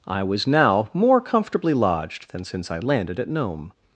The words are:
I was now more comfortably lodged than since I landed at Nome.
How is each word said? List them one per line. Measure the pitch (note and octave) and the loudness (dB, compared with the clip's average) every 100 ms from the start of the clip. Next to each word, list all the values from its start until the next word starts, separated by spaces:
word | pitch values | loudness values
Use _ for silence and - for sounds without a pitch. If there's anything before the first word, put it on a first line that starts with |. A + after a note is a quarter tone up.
| - | -6
I | F#2+ | -4
was | F#2+ G#2 C3+ | -2 -2 2
now | D3+ C3 G2 G#2+ | 4 6 4 0
more | F3 A#3 C4 | 0 4 4
comfortably | B3 A3+ G#3 G3 E3+ | 4 0 0 -2 0
lodged | C3+ G2+ E2 D#2+ - - | 2 2 0 -4 -12 -12
than | F2+ | -10
since | F2+ F#2 F2 | -8 -8 -6
I | E2+ | -6
landed | A#2 C#3 F#2 F2+ | -2 -2 -2 -6
at | - | -4
Nome. | D#3 A2 D#2 D#2 _ _ | -4 -4 -6 -12 _ _